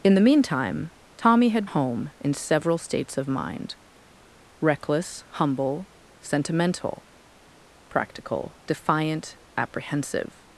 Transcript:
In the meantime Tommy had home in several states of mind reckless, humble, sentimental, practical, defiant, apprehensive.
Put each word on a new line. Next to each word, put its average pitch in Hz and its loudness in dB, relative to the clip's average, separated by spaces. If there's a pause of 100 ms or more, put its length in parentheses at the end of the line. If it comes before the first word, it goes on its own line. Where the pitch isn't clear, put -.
In 196 8
the 202 6
meantime 165 2 (240)
Tommy 233 4
had 214 0
home 135 -2 (120)
in 143 0
several 165 0
states - -4
of 135 -4
mind - -6 (880)
reckless, 151 -2
humble, 139 -2 (320)
sentimental, 165 -2 (880)
practical, - -6 (120)
defiant, 156 -2 (200)
apprehensive. - -6 (120)